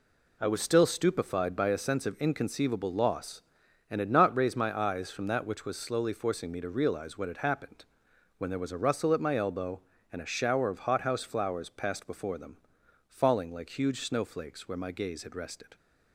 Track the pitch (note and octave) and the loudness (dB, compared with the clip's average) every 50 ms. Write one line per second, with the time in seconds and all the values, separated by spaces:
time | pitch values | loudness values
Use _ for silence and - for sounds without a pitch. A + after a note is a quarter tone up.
0 | _ _ _ _ _ _ _ _ A2 G#2+ A2 G#2+ - - - E3 E3+ - - - | _ _ _ _ _ _ _ _ 0 0 2 0 2 6 8 8 8 8 4 2
1 | - F3+ F3+ - A2+ - - F#2+ F2+ F2+ F2+ F#2+ G2 G2+ G2+ G2 - - C3+ C3+ | 2 2 2 2 -2 0 0 0 0 0 0 0 2 2 2 0 0 -2 -2 0
2 | - - F#2+ - D3 D#3 C#3+ - A#2 A2 - - C#3+ C3 A#2 F#2+ G2 F#2+ F2 G2+ | -2 -4 -4 0 0 0 0 0 -2 -4 0 0 0 0 0 0 -2 -2 0 2
3 | A#2 A#2 E2+ C#2+ - - - - _ _ _ _ _ _ _ _ _ _ A2 G#2 | 2 2 2 0 -8 -12 -16 -18 _ _ _ _ _ _ _ _ _ _ -4 -2
4 | G2+ G2 A#2+ D3+ F3+ - A#2 B2+ C3 B2 - B2 A2+ A2 G#2 G#2 G#2+ G#2 F#2 F#2 | 0 4 6 6 6 6 6 2 2 2 2 0 -2 0 0 0 0 0 0 -2
5 | F#2 - - - G2 G2 A2+ B2 - G#2+ G#2 - - G#2 F#2+ - - - A#2+ A#2 | -6 -8 -6 -6 -2 0 0 -2 0 -4 -6 -6 -6 -8 -8 -8 -6 -2 -2 0
6 | A#2 A2+ G#2 - - A#2 A2 - - E2+ E2+ F2+ F2 F2+ F2 B2 D3+ C3+ F2+ D#2 | 0 -2 -4 0 -2 -2 -2 -2 -4 -6 -6 -6 -6 -4 0 2 2 2 2 0
7 | D#2 D#2+ - - G2 F2 E2 - - C#3+ C#3 - - - - - - _ _ _ | -6 -10 -6 -6 -6 -6 -4 -2 -2 -2 -2 -2 -6 -20 -20 -20 -20 _ _ _
8 | _ _ _ _ _ _ _ _ G2 F2+ F#2+ F#2 F2+ E2 F2+ E2+ G2+ C3+ C#3+ - | _ _ _ _ _ _ _ _ -4 -4 -2 -4 -4 -4 -4 2 2 2 2 4
9 | - D#3 D#3+ - D3+ D3+ D3 A#2 G2+ G2 F2+ F#2 F#2 F2+ F#2 F#2 _ _ _ _ | 4 2 2 4 2 0 2 2 2 0 0 -2 -4 -4 -6 -8 _ _ _ _
10 | _ _ - F2+ D#2+ - - - B2+ A#2+ B2+ C3+ C3 G#2 F#2 - - A#2 B2+ - | _ _ -10 -8 -6 -6 -2 0 2 2 2 2 2 0 -2 -2 0 0 0 2
11 | - C3 B2+ A#2+ - - - A2+ G2+ F#2+ F2+ F2 E2 - _ - - G2+ F#2+ - | 2 -2 -2 -2 -4 -4 -2 -2 0 0 -2 -4 -6 -10 _ -4 -4 -4 -4 -4
12 | - - F2 - - G2+ F2 D2+ D2 D2 D2 - _ _ _ _ _ _ _ _ | -8 -12 -10 -6 -4 -4 -4 -4 -8 -14 -16 -20 _ _ _ _ _ _ _ _
13 | _ _ - - C#3 C3 B2 G#2 E2+ E2+ E2+ E2+ E2 - - - C3+ C3+ C3 - | _ _ -2 4 4 4 4 4 0 -6 -8 -10 -10 -10 -4 0 0 0 0 -2
14 | - - - A#2 G2+ - - F2+ D#2+ C#2+ - - - - F#2 F2+ F2+ F#2 F2+ - | -4 -2 -2 -2 -2 -2 -6 -10 -10 -10 -12 -14 -10 -8 -6 -6 -6 -6 -4 -4
15 | G2+ F#2 E2 D#2 - F2+ - F2+ E2+ - - _ - - - _ _ _ _ _ | -4 -4 -4 -8 -10 -10 -10 -10 -10 -10 -12 _ -18 -20 -20 _ _ _ _ _
16 | _ _ | _ _